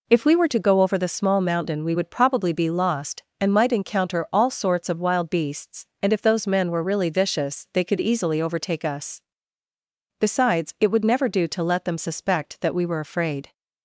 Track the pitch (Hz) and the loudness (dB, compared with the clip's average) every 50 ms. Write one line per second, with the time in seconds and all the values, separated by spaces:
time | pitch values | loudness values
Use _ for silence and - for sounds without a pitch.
0 | _ _ 233 226 - 294 330 349 349 302 - 220 175 202 190 190 190 180 202 180 | _ _ 2 4 6 4 4 4 2 0 0 0 2 4 4 4 4 2 0 -2
1 | 180 175 - - 202 190 196 196 185 175 170 175 156 - 156 151 156 165 165 175 | -2 -4 -4 -2 0 0 2 2 0 0 0 -2 -2 -4 -4 -4 -2 -2 -2 -2
2 | 170 _ - - 247 - - 226 190 175 160 170 165 160 170 180 185 185 156 139 | -2 _ 0 0 2 2 2 0 0 -2 0 0 0 0 0 0 0 0 -2 -4
3 | 139 - - - _ _ _ _ 196 202 202 208 240 247 254 202 190 - - 202 | -6 -8 -10 -12 _ _ _ _ 0 2 4 2 2 2 2 -2 -2 -2 -2 -2
4 | 185 175 - 170 165 - - 202 233 262 - - - 190 180 175 - - 165 170 | -2 0 -2 -4 -4 0 0 2 2 2 0 -2 0 0 0 0 -2 -4 -4 -2
5 | 175 180 180 180 175 156 - 170 156 143 143 - - _ - - - _ _ _ | 0 0 0 0 0 0 -2 -2 -2 -2 -4 -8 -10 _ -12 -14 -14 _ _ _
6 | - 202 185 - - 220 220 220 - 196 190 190 185 175 170 170 165 185 202 202 | 0 0 0 2 2 2 2 2 0 0 0 0 0 0 -2 -2 0 0 0 0
7 | 185 165 156 185 196 - - 165 143 143 - - - _ - 185 175 - 196 165 | 0 0 0 0 0 0 0 -2 -4 -4 -4 -8 -10 _ -2 -2 0 0 -2 0
8 | - 220 240 226 190 165 156 156 160 165 170 160 - - 165 151 - 156 143 147 | 2 0 0 0 0 0 0 0 0 -2 -2 -4 -4 -4 -6 -2 -2 -4 -4 -4
9 | - - - - _ _ _ _ _ _ _ _ _ _ _ _ _ _ _ _ | -8 -8 -10 -10 _ _ _ _ _ _ _ _ _ _ _ _ _ _ _ _
10 | _ _ _ _ 214 208 - - 254 240 180 165 160 - - _ 214 196 196 220 | _ _ _ _ -2 0 2 2 2 2 2 0 -2 -4 0 _ 2 2 2 2
11 | 214 220 233 262 277 233 - 196 170 160 - 185 165 170 175 180 _ 185 165 165 | 2 2 2 2 0 0 0 0 -2 0 -2 -2 0 0 0 -2 _ -4 -4 -4
12 | - 165 160 - _ - 190 160 147 _ - _ - 160 160 180 175 170 170 156 | -4 -6 -6 -4 _ 0 0 0 -2 _ -10 _ -4 -2 0 0 -2 -2 -2 -6
13 | 151 - - 175 170 160 143 139 139 _ _ _ _ _ _ _ | -6 -4 -4 -2 -2 -2 -2 -6 -8 _ _ _ _ _ _ _